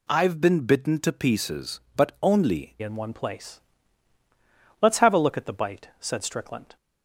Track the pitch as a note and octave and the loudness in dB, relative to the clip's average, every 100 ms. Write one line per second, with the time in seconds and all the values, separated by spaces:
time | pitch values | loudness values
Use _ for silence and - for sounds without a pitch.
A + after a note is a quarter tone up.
0 | - D#3 F3+ D#3+ F3 F3 A#2 C3+ C#3+ D#3 | 0 0 0 2 2 2 2 2 2 -2
1 | - - C3+ G#2 - D2 C2 - _ - | -2 0 0 0 -2 -8 -10 -14 _ 0
2 | C#3+ _ F#3 G#3 D3+ E2+ G2+ - G#2+ A2 | 0 _ 2 2 2 -2 -6 -12 -10 -8
3 | A2 A2+ A2+ G2 - - _ _ _ _ | -10 -8 -10 -10 -18 -20 _ _ _ _
4 | _ _ _ _ _ _ _ _ A3 - | _ _ _ _ _ _ _ _ 2 4
5 | A#3 F#3+ D3 - - A2 G#2 G2+ - _ | 4 4 0 -2 -10 -6 -8 -8 -20 _
6 | - A#2 - A#2+ - A#2+ B2+ - _ _ | -8 -8 -6 -10 -10 -16 -16 -20 _ _